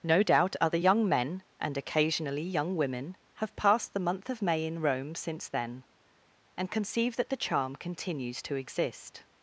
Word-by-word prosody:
No 165 Hz, +4 st, +6 dB
doubt 190 Hz, -1 st, +5 dB
other 165 Hz, 0 st, +3 dB
young 190 Hz, +5 st, +5 dB
men, 175 Hz, +7 st, +1 dB, 0.2 s
and 140 Hz, -, -3 dB
occasionally 150 Hz, 0 st, +1 dB
young 175 Hz, 0 st, -1 dB
women, 140 Hz, +4 st, -2 dB, 0.2 s
have 215 Hz, 0 st, -5 dB
passed 210 Hz, +2 st, +4 dB
the 200 Hz, -, -1 dB
month 185 Hz, +5 st, -2 dB
of 250 Hz, -3 st, -4 dB
May 165 Hz, -4 st, +1 dB
in 165 Hz, +1 st, -4 dB
Rome 145 Hz, +2 st, 0 dB
since 160 Hz, -1 st, -5 dB
then, 120 Hz, +2 st, -4 dB, 0.7 s
and 185 Hz, 0 st, -3 dB
conceive 230 Hz, +3 st, 0 dB
that 245 Hz, -, -1 dB
the 270 Hz, -, 0 dB
charm 135 Hz, -, 0 dB
continues 150 Hz, -7 st, -5 dB
to 140 Hz, -, -4 dB
exist. 135 Hz, -2 st, -4 dB
165 Hz, 170 wpm, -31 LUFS, 145-195 Hz, 0.7 s, No